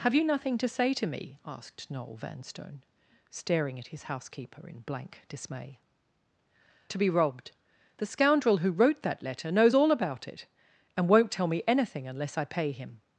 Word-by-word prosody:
"Have 245 +1 +2
you 305 - +5
nothing 275 -5 -1
to 250 +2 -1
say 255 +2 0
to - - -2
me?" 140 -3 -9
asked - - -14
Noel 120 -5 -10
Vanstone, 135 +4 -13 0.5
staring 150 -7 -2
at 125 - -14
his 155 -3 -14
housekeeper 130 -1 -11
in - - -16
blank 130 +2 -11
dismay. 135 -3 -12 1.1
"To 195 - -6
be 200 -1 +3
robbed! 155 -8 0 0.5
The 210 - -4
scoundrel 275 -3 +4
who 190 +1 0
wrote 260 - +4
that - - -4
letter 130 +6 -7
knows 230 +5 +6
all 295 +3 +6
about 305 - -1
it, - - -14 0.5
and 180 -1 +1
won't 220 +2 +7
tell 180 -2 -1
me 165 0 -2
anything 230 - 0
unless 145 +4 -7
I 150 - -1
pay 150 +1 -3
him. 120 -5 -14
170 Hz, 175 wpm, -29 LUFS, -, 1.1 s, won't